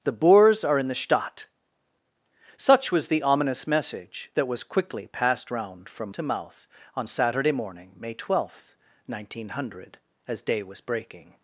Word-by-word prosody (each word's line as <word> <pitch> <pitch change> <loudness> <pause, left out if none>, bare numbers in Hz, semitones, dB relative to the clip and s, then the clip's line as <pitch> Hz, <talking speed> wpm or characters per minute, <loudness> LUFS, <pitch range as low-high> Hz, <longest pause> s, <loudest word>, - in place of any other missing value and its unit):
"The - - -1
Boers 205 - +7
are 145 -1 +2
in 135 - -3
the 130 - -4
stadt!" - - 0 1.1
Such 270 -1 +5
was 170 -4 +2
the 155 -1 0
ominous 140 -1 +1
message 155 -1 -3
that 135 - 0
was 125 -1 +2
quickly 190 -1 -4
passed 125 -1 -1
round 95 -6 -8
from 100 -3 -11
to - - -7
mouth - - -7 0.3
on - - -4
Saturday 135 +6 +3
morning, 95 -6 -9
May 115 +4 -9
twelfth, - - -5 0.3
nineteen 105 +1 -10
hundred, 115 -7 -10 0.3
as - - -3
day 105 - -2
was 95 -1 -9
breaking. 115 -2 -9
125 Hz, 155 wpm, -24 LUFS, 110-150 Hz, 1.1 s, Boers